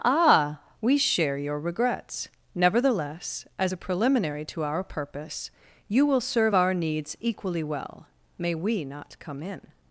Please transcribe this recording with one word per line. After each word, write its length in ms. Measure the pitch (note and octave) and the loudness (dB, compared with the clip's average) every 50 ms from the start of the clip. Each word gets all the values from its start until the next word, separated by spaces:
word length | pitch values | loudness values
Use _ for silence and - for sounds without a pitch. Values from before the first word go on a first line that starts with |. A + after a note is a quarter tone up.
| - | 2
"Ah! 560 | B3 C4+ D#4+ E4+ D4+ G3+ D#3+ D3 D3 D3+ - - - _ _ | 2 2 4 6 6 6 6 6 0 -4 -8 -14 -20 _ _
We 160 | - A#3+ C#4 | 2 2 2
share 400 | C#4+ - - - - E3 C#3 C#3 | 4 2 0 2 2 0 0 0
your 220 | C#3+ C#3+ C#3+ D3 D3 | -2 -2 -4 -4 -2
regrets. 680 | D3+ E3+ F3 G#3+ A#3+ B3 G3+ - - - - - - - _ _ _ _ _ | -4 -4 -2 0 0 0 0 -4 -8 -12 -12 -12 -12 -12 _ _ _ _ _
Nevertheless, 920 | F3 F3 F3+ F3 A#3 B3 C4+ A#3+ F3+ D3 C#3+ D#3 F3 - - - - - - _ - | 2 2 4 4 4 2 2 2 2 -2 -4 -6 -10 -10 -12 -12 -12 -14 -14 _ -2
as 140 | F#3+ F3+ | -2 -2
a 60 | F#3 | -2
preliminary 680 | F3+ - - F#3 F3+ G#3+ C4 C#4 B3 F#3 D3+ D3 D3 D#3 | -6 -4 -4 0 2 4 4 4 4 2 0 -4 -6 -8
to 180 | - - E3 D#3 | -8 -4 -4 -4
our 200 | D3 D3+ E3+ F#3+ | -2 -2 -4 -4
purpose, 680 | _ - D#3+ C#3+ - - C#3+ D#3 D3 - - - - _ _ _ - _ _ _ | _ -6 -6 -6 -6 -8 -10 -10 -8 -10 -10 -12 -12 _ _ _ -20 _ _ _
you 180 | _ G3 B3+ C#4+ | _ 2 4 4
will 160 | D4 C#4 B3+ | 4 4 2
serve 340 | - - - A#3 A3 A3 G3+ | 0 0 0 2 2 4 4
our 200 | F#3 F3+ F#3 F#3+ | 4 4 4 2
needs 440 | F3+ E3 D#3+ D#3 D#3 D3 - - _ | 0 0 0 -2 -2 -4 -6 -12 _
equally 440 | - A#3 A3+ - - F#3+ E3+ E3+ D#3 | -2 -2 -2 -2 -4 -4 -2 -2 -2
well. 440 | D3 D3+ C3+ - - - - - _ _ _ _ _ _ | -4 -4 -6 -6 -10 -14 -16 -20 _ _ _ _ _ _
May 180 | - F3 E3+ E3+ | -4 -2 -2 -2
we 300 | D#3+ E3+ G#3+ A#3 G3 D3 | 0 0 -2 -2 -2 -4
not 320 | C3+ C#3 D3 - - - _ | -6 -8 -12 -12 -14 -18 _
come 220 | - - C#3+ C3+ | -12 -10 -8 -8
in?" 200 | D#3 F#3+ F#3+ - - - _ _ _ _ | -8 -8 -10 -10 -14 -20 _ _ _ _